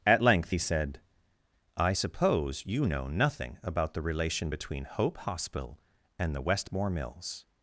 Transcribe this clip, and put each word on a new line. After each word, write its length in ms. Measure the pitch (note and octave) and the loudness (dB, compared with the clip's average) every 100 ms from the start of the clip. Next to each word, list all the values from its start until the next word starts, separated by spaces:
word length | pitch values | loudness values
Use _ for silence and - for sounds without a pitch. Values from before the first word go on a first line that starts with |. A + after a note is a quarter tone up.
At 160 | G#2 A2+ | 6 6
length 300 | A#2+ F#2+ D#2+ | 8 6 4
he 100 | F2+ | -2
said: 420 | - D#2+ D2+ C#2 _ _ _ _ _ _ _ - | 2 0 0 -6 _ _ _ _ _ _ _ 0
"I 160 | F2 | 0
suppose 720 | F#2+ F2+ - F#3+ A#2 C#2 C2+ - | 2 -2 2 2 4 0 -6 -4
you 200 | A#2+ B2 | 0 0
know 220 | C#2+ C2+ | 0 -2
nothing 500 | D#2+ C#3+ - B1 - | 0 0 0 -10 -8
about 320 | - E2 D#2+ | -4 -2 -2
the 80 | E2+ | -2
relation 480 | D#2+ D#2+ E2 - D#2+ | -2 0 -2 -2 -4
between 380 | D2+ - C#2+ C#2 | -6 -6 -8 -6
Hope 320 | - B2+ - | -2 -2 -2
Hospital 600 | - F#2 - - B1 - _ _ _ - | -6 -6 -6 -8 -10 -14 _ _ _ -4
and 160 | E2+ | -2
the 80 | C#2+ | 0
Westmore 480 | C#2+ G2 - F#2+ G2+ | 0 0 0 -2 -2
Mills." 560 | F2 A#1+ E2+ - - _ _ | -2 -4 -8 -14 -14 _ _